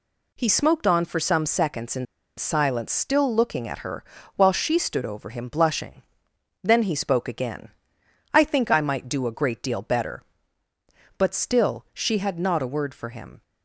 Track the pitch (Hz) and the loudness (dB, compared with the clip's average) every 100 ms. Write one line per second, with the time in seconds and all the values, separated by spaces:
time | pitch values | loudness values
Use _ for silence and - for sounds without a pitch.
0 | _ _ _ - 233 - 294 320 196 170 | _ _ _ -4 -2 2 2 2 2 2
1 | 170 165 - 165 156 - 156 120 117 127 | 0 -4 0 0 0 0 -2 -2 -6 -6
2 | 127 _ _ - - 156 143 120 113 - | -8 _ _ -12 -4 0 2 0 -4 -6
3 | - 277 277 220 233 - 117 71 - 87 | 0 2 2 2 0 -2 -6 -8 -6 -8
4 | - - - - 190 185 - 330 - 143 | -10 -20 -14 4 4 4 -2 -2 -2 -4
5 | 117 107 107 120 123 151 160 - 101 131 | -4 -8 -10 -8 -6 2 2 2 -10 -14
6 | _ _ _ _ _ _ 185 233 202 151 | _ _ _ _ _ _ 2 2 4 -2
7 | - 127 - 117 123 95 - _ _ _ | 2 0 0 -6 -6 -6 -14 _ _ _
8 | _ _ _ 302 302 277 240 156 147 135 | _ _ _ 4 4 2 2 2 2 -4
9 | 123 139 123 113 139 113 127 107 - 120 | -4 -2 -2 0 -2 0 -4 -4 0 0
10 | - 62 _ _ _ _ _ _ _ _ | 0 -8 _ _ _ _ _ _ _ _
11 | _ _ 190 - - 247 170 117 _ - | _ _ -2 -2 0 2 2 -2 _ -8
12 | - 220 202 170 185 165 127 147 143 - | -2 0 -2 -2 0 0 0 -2 -4 -6
13 | 117 113 64 62 _ _ | -12 -10 -16 -18 _ _